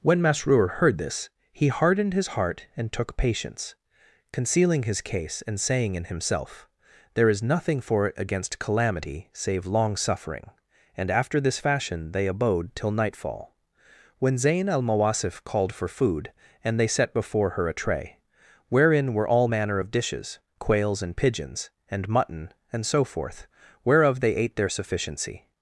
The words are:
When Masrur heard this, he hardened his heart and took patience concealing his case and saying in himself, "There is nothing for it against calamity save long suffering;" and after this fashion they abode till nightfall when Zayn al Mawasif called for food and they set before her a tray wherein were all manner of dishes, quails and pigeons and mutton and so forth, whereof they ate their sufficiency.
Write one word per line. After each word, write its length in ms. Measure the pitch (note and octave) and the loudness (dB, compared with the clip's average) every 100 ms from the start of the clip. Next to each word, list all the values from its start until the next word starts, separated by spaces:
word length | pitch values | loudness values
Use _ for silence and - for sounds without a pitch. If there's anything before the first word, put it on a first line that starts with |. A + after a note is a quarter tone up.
When 160 | C#3+ F3 | 4 4
Masrur 480 | E3+ D3+ - C3+ F#2 | 2 0 4 4 4
heard 300 | - F2+ D#2 | 4 2 2
this, 320 | D2+ - - _ _ | -4 -6 -10 _ _
he 140 | - D3 | 0 0
hardened 480 | - E3 F#3+ G#3 | 2 2 2 0
his 140 | F#3 F#3+ | -2 -2
heart 380 | - F2 - - | -2 -2 -4 -12
and 160 | - A#2 | -8 -6
took 260 | - A2+ - | -4 -4 0
patience 580 | B2+ G#2+ - - - - _ _ _ _ _ | 0 0 -6 -10 -14 -14 _ _ _ _ _
concealing 500 | - A#2+ F3 F3+ D#3 | -6 0 4 4 2
his 180 | A2+ G2 | 0 -4
case 420 | - F#2 D#2 - | -4 -6 -6 -8
and 140 | - G2+ | -6 -4
saying 360 | - B2+ A2 | 0 0 0
in 100 | F2+ | -4
himself, 600 | F2 E2 - F2 C2+ - - _ _ - _ | -6 -6 -2 -4 -4 -16 -20 _ _ -20 _
"There 120 | - A2+ | 4 4
is 160 | G2+ | 4
nothing 380 | A2+ E3+ - C#3+ | 0 0 0 -4
for 260 | - A2 G2+ | 0 0 0
it 60 | |
against 440 | - G2 G2 - - | -2 -4 -4 -4 -6
calamity 680 | - G#2+ A#2 F2 D#2 D2 - | -2 0 0 -2 -6 -10 -12
save 320 | - - F#2+ | -6 -2 -2
long 320 | F2+ G#2+ A2 G2 | 0 0 0 0
suffering;" 540 | - F#2 - C#2 - _ _ _ _ | -2 -2 -4 -10 -12 _ _ _ _
and 160 | - F#2+ | -6 -2
after 300 | A2 C3 D3 | 0 0 0
this 180 | C3+ - | 0 0
fashion 540 | C#3+ C#3+ - E2+ D#2+ | -2 -2 -4 -6 -4
they 140 | F#2+ G2 | -2 -2
abode 480 | F#2+ A#2+ F2 E2+ | 0 2 2 -2
till 140 | - G#2+ | -4 -4
nightfall 680 | G#2+ G#2+ - D2 A1 - _ _ _ _ - _ _ | -2 -2 -4 -8 -8 -14 _ _ _ _ -20 _ _
when 200 | C3 C3 | 0 2
Zayn 340 | C#3 F3 G3 | 2 2 0
al 100 | D3+ | 0
Mawasif 600 | A#2+ G#2+ G#2+ G#2+ F#2+ - | 2 2 2 2 -4 -6
called 280 | - G#2+ F#2+ | -4 0 0
for 160 | - F2+ | -2 -6
food 440 | - B2+ D#2 - _ _ _ | 0 0 0 -6 _ _ _
and 160 | A2+ A2+ | -4 0
they 80 | A2+ | 0
set 260 | - B2+ | 2 0
before 380 | A#2 - A2 G2 | 0 -2 0 0
her 160 | - E2+ | 0 -4
a 60 | |
tray 440 | - - D#2 - _ _ _ _ _ _ | -2 -2 -4 -6 _ _ _ _ _ _
wherein 440 | B2 D#3 D3+ C3+ | 4 6 4 2
were 140 | G#2+ G#2+ | 0 2
all 200 | A#2+ A#2+ | 4 4
manner 340 | A2+ G#2 G2+ | 0 0 -2
of 120 | F#2+ | 0
dishes, 480 | A#2+ - B1 - - _ _ | -2 -2 -8 -10 -16 _ _
quails 420 | - G#2+ G#2 G2 | 2 2 2 -2
and 140 | F2+ - | -4 0
pigeons 540 | C3 A#2 C#2 - - _ _ | 0 0 -8 -10 -12 _ _
and 200 | G2 F#2+ | -6 2
mutton 460 | A#2 - D#2+ D#2+ _ _ | 2 0 -6 -12 _ _
and 140 | A#2 A2 | -6 0
so 180 | D3+ | 0
forth, 440 | C3 - C2+ - - _ - _ | 0 -2 -6 -10 -20 _ -20 _
whereof 360 | A#2+ D#3 D3 B2+ | 4 6 6 4
they 160 | A#2+ G2+ | 2 2
ate 180 | A2+ | -2
their 160 | - G2 | 0 -2
sufficiency. 800 | - F#2+ F2+ - D2 - - _ _ | -2 -4 -4 -4 -6 -8 -10 _ _